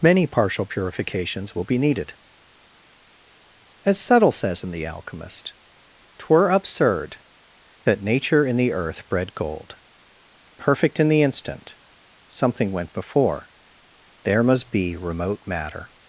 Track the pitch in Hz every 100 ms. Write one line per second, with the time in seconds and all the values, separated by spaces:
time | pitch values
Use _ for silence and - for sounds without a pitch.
0 | 160 185 160 - 101 - 98 - 92 -
1 | 98 98 87 - 98 90 90 123 147 117
2 | 76 - _ _ - _ _ _ _ _
3 | _ _ _ _ _ _ _ _ 190 196
4 | - 240 190 - 101 87 92 85 80 82
5 | - 82 82 - - - _ - _ _
6 | - - - 160 190 190 - - 131 87
7 | 73 - _ _ _ _ _ _ - 101
8 | 101 127 - 151 139 120 123 85 82 -
9 | - 92 92 - 80 78 - - _ _
10 | _ _ _ _ _ - - 139 156 -
11 | 156 151 143 - - 143 - - _ _
12 | _ _ - - 127 - 101 95 85 -
13 | - 143 117 73 - _ _ _ _ _
14 | _ _ - 104 120 127 - 104 90 85
15 | 87 82 90 104 - 87 76 - - _